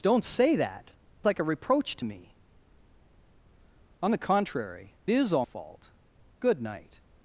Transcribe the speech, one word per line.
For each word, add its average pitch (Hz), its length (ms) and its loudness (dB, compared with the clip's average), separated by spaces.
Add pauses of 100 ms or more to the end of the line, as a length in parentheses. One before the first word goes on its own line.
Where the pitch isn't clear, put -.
"Don't 220 240 4
say 277 300 4
that! 104 400 -4 (300)
Like 202 140 2
a 170 40 -2
reproach 160 540 0
to - 80 -6
me." 101 340 -10 (1600)
"On 196 100 0
the 202 80 0
contrary, 104 800 -2 (120)
is 240 220 2
all 131 140 2
fault. 80 500 -12 (480)
Good 180 220 2
night!" 104 400 -10 (220)